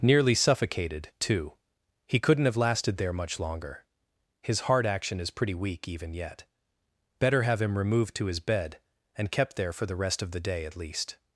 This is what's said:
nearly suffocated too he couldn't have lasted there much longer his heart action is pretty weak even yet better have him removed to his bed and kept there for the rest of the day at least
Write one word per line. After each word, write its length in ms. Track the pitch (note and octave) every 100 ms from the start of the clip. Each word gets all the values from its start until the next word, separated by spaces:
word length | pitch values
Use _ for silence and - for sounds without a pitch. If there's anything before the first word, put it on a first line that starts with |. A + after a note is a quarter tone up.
nearly 300 | B2 C#3+ C3
suffocated 760 | A2+ - C3+ A#2 - E2+ D#2 - _
too 340 | - G2+ D2 _ _ _ _ _ _
he 120 | B2
couldn't 260 | - D3+
have 120 | C3 A2+
lasted 400 | A#2 A#2 - F#2+
there 160 | F#2
much 260 | F2+ E2+ -
longer 460 | D#2+ E2 D2+ C2+ _ _ _ _ _ _
his 200 | - A2
heart 240 | - B2+
action 340 | A2+ G2 - F#2+
is 100 | F2
pretty 240 | - A2
weak 340 | F2 G2 F2 -
even 260 | E2+ E2
yet 300 | E2 D#2+ - - _ _ _ _ _ _ _
better 240 | C3 C3+
have 180 | A#2+ A2+
him 160 | G#2+ G2
removed 380 | G2 A#2 A2
to 100 | -
his 140 | G2 E2+
bed 400 | - G#2+ D#2+ - _ _ _
and 160 | - G#2
kept 260 | - C3+ -
there 140 | F2+
for 140 | -
the 100 | G2
rest 280 | F2+ F#2+ -
of 80 | F#2
the 80 | F2
day 260 | F#2 F2
at 100 | D#2
least 420 | F2 D#2+ - - - _